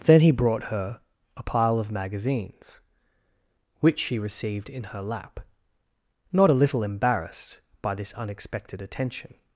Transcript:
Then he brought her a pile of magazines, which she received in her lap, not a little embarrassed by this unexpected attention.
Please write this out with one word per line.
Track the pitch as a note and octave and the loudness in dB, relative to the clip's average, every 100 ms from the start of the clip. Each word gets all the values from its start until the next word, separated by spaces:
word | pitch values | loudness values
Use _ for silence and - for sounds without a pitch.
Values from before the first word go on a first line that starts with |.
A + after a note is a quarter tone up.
Then | - D#3+ | 8 8
he | D#3+ | 8
brought | B2 A#2+ A2+ | 6 2 0
her | - G#2+ F#2+ A2+ _ _ _ - | -4 -6 -6 -10 _ _ _ -12
a | |
pile | - A#2+ A2+ A2+ | -4 2 2 2
of | G#2+ | -2
magazines, | G2+ F#2+ G2+ A#2 C3 F#2+ - - - _ _ _ _ _ _ _ _ _ _ | -6 -4 -4 -2 -2 -4 -14 -18 -18 _ _ _ _ _ _ _ _ _ _
which | D#3 D3+ | 0 2
she | - A#2 | -4 -4
received | G#2 - A2 G#2 G2+ | -2 -4 -4 -6 -10
in | C3 | -12
her | G#2 G#2 | -10 -10
lap, | G2 A2 - - - _ _ _ _ _ _ _ _ | -8 -8 -10 -16 -18 _ _ _ _ _ _ _ _
not | F3+ G3 | 4 6
a | |
little | C3 C#3 B2+ | 6 4 2
embarrassed | G#2 G2+ B2 G#2+ E2 - - - _ _ | -4 0 0 0 -4 -12 -16 -18 _ _
by | G#2 | -6
this | G2 G2 | -4 -8
unexpected | - A2 G2+ - G#2+ - F#2+ | -8 -8 -8 -8 -8 -10 -12
attention. | G2 - B2+ - - - _ | -10 -6 -6 -6 -16 -20 _